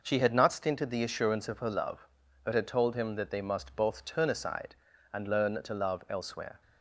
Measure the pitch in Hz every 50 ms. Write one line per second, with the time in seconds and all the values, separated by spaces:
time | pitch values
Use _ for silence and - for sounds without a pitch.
0 | _ - 143 127 131 117 117 123 131 175 - - - 156 147 - 147 123 120 117
1 | 117 117 - - 120 110 107 107 101 - 107 - 123 113 101 87 - - - -
2 | - _ _ _ _ _ _ _ _ 117 113 117 104 - - 123 120 120 120 123
3 | 113 110 107 104 101 - - 101 98 98 98 95 - - - - 110 - - -
4 | - - - 165 160 151 110 - - 82 - - - - - _ _ _ _ _
5 | _ _ - 104 104 101 104 104 104 104 104 110 - - 110 101 98 95 92 90
6 | - - 101 95 87 - - 82 85 - - - _ _ _ _